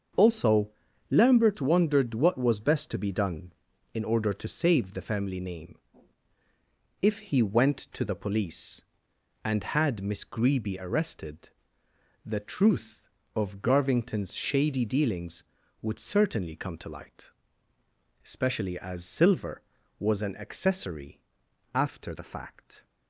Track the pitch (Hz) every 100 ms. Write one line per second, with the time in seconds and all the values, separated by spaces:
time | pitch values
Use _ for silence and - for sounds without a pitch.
0 | _ - 220 - 117 107 107 _ _ _
1 | _ 143 247 247 226 208 135 175 165 143
2 | 120 110 135 - 120 107 123 156 - 101
3 | 101 95 98 80 90 _ _ _ _ 113
4 | 107 113 107 98 113 - 175 156 92 95
5 | - 104 98 92 92 85 80 - _ _
6 | _ _ _ _ _ _ _ _ _ _
7 | 208 - - 139 104 110 135 143 - -
8 | 104 95 104 107 92 - - - _ _
9 | _ _ _ _ 107 107 - 151 156 107
10 | 98 101 - 117 123 139 101 90 90 123
11 | 170 - 78 78 - _ _ _ _ _
12 | _ _ - 107 - - 214 165 - -
13 | _ _ _ 113 98 98 123 139 135 123
14 | - 107 95 - - 135 151 131 110 135
15 | 139 90 85 - - _ _ _ 110 107
16 | - 202 208 110 87 78 95 82 - 71
17 | - - - _ _ _ _ _ _ _
18 | _ _ - - 131 - 95 87 92 90
19 | 90 - 180 160 82 - _ _ _ _
20 | 101 101 101 95 104 - 190 185 - 78
21 | 71 - _ _ _ _ _ 127 143 -
22 | - 78 76 - 67 _ _ - _ _